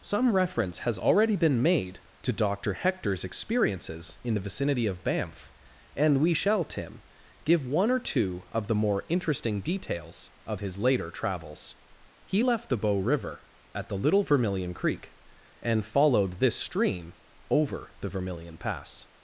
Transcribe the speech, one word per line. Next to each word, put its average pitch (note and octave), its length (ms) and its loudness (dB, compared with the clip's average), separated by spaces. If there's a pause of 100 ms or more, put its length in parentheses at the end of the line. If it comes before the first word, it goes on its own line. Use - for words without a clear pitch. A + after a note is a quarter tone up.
Some A#3 300 2
reference D3+ 460 0
has A2+ 180 0
already G3+ 380 4
been D3 260 2
made A#2+ 380 0 (240)
to B2 100 0
Doctor G2+ 400 0
Hector's G#2 500 -2
experiences F#2+ 1000 -2
in A#2+ 100 0
the G#2+ 80 2
vicinity B2 460 0
of F#2 180 -2
Banff, A#2+ 480 -4 (440)
and C#3+ 260 4
we E3+ 120 4
shall G3 320 0
tim F#2 380 -8 (420)
give D#3 220 2
one E3+ 240 2
or B3+ 80 2
two F#2+ 540 0
of G#2+ 160 -2
the G#2+ 80 2
more G#2 320 0
interesting C#3 520 0
details F#2+ 880 -4
of G2+ 140 -4
his G2 180 -4
later G#2 320 2
travels. E2+ 680 -6 (480)
He G#3+ 180 2
left A#3+ 280 0
the B2 80 2
Bow G#2 220 2
River G2 480 -2 (260)
at G2+ 140 -6
the G2+ 100 -4
Little E3 260 4
Vermilion G2 500 2
Creek, - 400 -4 (480)
and A2 240 0
followed A#2 480 2
this G#2+ 240 2
stream F#2+ 580 -2 (340)
over A#2+ 520 0
the G2+ 80 -2
Vermilion E2+ 480 -6
Pass. - 520 -6 (140)